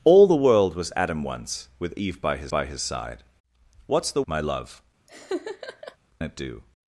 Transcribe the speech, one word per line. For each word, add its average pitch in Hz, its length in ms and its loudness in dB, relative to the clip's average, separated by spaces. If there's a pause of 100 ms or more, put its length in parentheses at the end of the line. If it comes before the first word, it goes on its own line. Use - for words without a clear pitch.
All 190 220 10
the 165 180 2
world 104 320 4
was 85 200 -8
Adam 82 280 -2
once, 62 540 -12
with 87 180 -6
Eve 95 240 -8
by 73 160 -4
his 69 180 -12
by 73 160 -4
his 69 180 -12
side. 58 420 -10 (640)
What's 156 240 -2
the 143 160 -2
my 78 140 -4
love? 71 420 -8 (1400)
It 76 140 -10
do? 60 260 -12 (260)